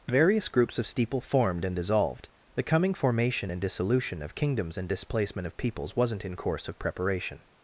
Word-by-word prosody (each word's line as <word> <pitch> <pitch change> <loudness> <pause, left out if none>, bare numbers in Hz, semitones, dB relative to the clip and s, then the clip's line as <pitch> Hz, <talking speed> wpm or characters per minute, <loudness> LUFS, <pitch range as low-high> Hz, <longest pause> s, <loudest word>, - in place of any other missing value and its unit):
Various 175 - +5
groups 120 -1 +3
of 115 - 0
steeple 125 +2 0
formed 115 -11 +2
and 95 -1 -1
dissolved, 100 +4 +1 0.3
the - - 0
coming 175 +5 +3
formation 120 - +1
and 90 +1 -5
dissolution 95 -2 0
of 75 - -9
kingdoms 110 - -1
and 95 -1 -5
displacement 100 -1 -2
of - - -9
peoples 120 -2 -4
wasn't 115 -5 +1
in 90 -1 -6
course - - -3
of - - -8
preparation. 90 0 -2
110 Hz, 180 wpm, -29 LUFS, 95-125 Hz, 0.3 s, Various